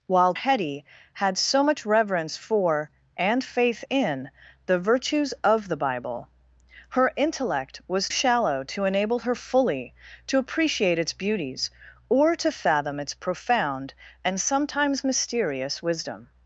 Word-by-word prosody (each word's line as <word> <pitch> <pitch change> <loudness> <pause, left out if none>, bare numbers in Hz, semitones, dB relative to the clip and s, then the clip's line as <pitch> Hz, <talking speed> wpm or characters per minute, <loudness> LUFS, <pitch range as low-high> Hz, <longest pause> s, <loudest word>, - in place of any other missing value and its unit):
While 180 -1 +5
Hetty 165 - -1 0.3
had 195 -2 0
so 275 +7 +4
much 300 -5 +1
reverence 195 -8 +1
for, 165 -9 0 0.3
and 215 +9 +2
faith 245 -3 0
in, 150 - -1 0.4
the 185 -1 +3
virtues 260 - +1
of 215 0 +4
the 165 - -2
Bible, 130 -5 -4 0.6
her 255 0 +3
intellect 270 - -2
was 190 +2 0
shallow 240 - +2
to 195 +9 -5
enable 205 +5 +1
her 245 +2 -1
fully 225 - 0 0.3
to 270 - +2
appreciate 255 - +1
its 165 -2 -1
beauties, 185 -10 -3 0.4
or 305 +6 +5
to 320 -1 0
fathom 145 - 0
its 145 -1 -6
profound 175 - -2 0.3
and 185 +1 -1
sometimes 280 +3 +1
mysterious 170 - -1
wisdom. 165 -8 -4
200 Hz, 130 wpm, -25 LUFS, 155-255 Hz, 0.6 s, While